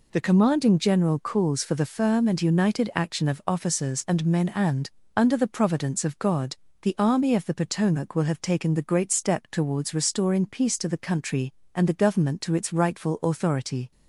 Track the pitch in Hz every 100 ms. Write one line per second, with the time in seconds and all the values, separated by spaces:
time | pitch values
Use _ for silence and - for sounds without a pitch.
0 | _ 170 - 185 226 302 254 175 208 190
1 | 165 156 - 208 170 143 - 147 151 -
2 | 220 226 226 175 170 170 196 214 220 -
3 | 165 - 147 143 - 185 180 - 139 131
4 | - 175 160 170 175 196 190 135 139 -
5 | - - 240 247 247 - 208 160 139 -
6 | 160 - 202 160 131 - - _ 202 -
7 | 208 262 269 226 - 160 160 - 208 151
8 | 143 160 151 165 - 175 165 160 151 175
9 | 196 - - 175 _ - 147 139 147 160
10 | - - 185 190 185 - 254 - 175 165
11 | - 170 - 139 131 - - 180 180 170
12 | 208 196 143 147 - 165 - 165 170 170
13 | 160 - 165 160 175 139 - 127 131 _